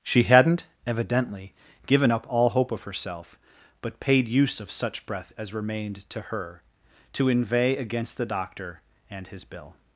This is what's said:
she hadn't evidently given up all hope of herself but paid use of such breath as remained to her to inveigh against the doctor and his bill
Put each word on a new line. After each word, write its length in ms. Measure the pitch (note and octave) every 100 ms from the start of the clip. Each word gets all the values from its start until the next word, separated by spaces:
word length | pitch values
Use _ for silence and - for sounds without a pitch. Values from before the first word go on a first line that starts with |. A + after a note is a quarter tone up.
she 200 | - B2+
hadn't 420 | G#2 B2+ D3 E3+ - _ -
evidently 640 | A2+ G2 B2 B2 G2+ G2 _ _ _
given 260 | - C#3 C3+
up 140 | A2+ -
all 200 | A#2+ A#2+
hope 220 | B2+ B2
of 120 | A2
herself 540 | - F#2+ G2 E2+ E2+ - _ _ _ _
but 180 | A#2 -
paid 280 | - C3+ A#2
use 320 | B2+ C#3 -
of 120 | G#2
such 340 | - A#2 -
breath 260 | - G2 - -
as 160 | G#2
remained 560 | G#2+ G#2+ G#2+ G#2 G2 -
to 120 | A2+
her 400 | - A2 E2+ F2 _ _ _ _ _
to 160 | - C3
inveigh 460 | B2 A2 A#2+ B2
against 420 | C3+ A2+ A#2 A2 -
the 80 |
doctor 560 | A#2 G2+ F#2 - F2+ F2 _ _ _
and 180 | G2 F#2
his 160 | F#2+
bill 320 | - F2+ D2+ _ _